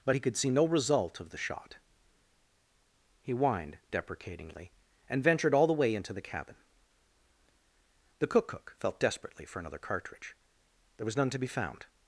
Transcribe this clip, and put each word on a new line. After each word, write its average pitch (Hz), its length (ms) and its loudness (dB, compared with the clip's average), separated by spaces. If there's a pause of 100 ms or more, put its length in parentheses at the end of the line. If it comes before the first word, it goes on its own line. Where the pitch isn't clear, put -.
But 131 100 4
he 131 80 2
could 123 160 0
see 135 140 2
no 143 140 6
result 139 540 2
of 82 120 -14
the - 60 -12
shot. - 400 -8 (1400)
He 131 120 -4
whined 107 460 0 (120)
deprecatingly 85 800 -8 (380)
and 131 140 0
ventured 156 300 4
all 147 140 8
the 165 60 2
way 131 220 4
into 101 180 -6
the 95 80 -8
cabin. - 340 -10 (1600)
The 147 80 2
cook - 200 4
cook - 320 -14
felt - 200 -4
desperately - 460 -4
for - 140 -10
another 78 200 -10
cartridge. - 560 -8 (600)
There 113 80 -8
was 110 120 -2
none 135 140 2
to 131 80 -6
be 127 80 -2
found. 92 400 -6 (200)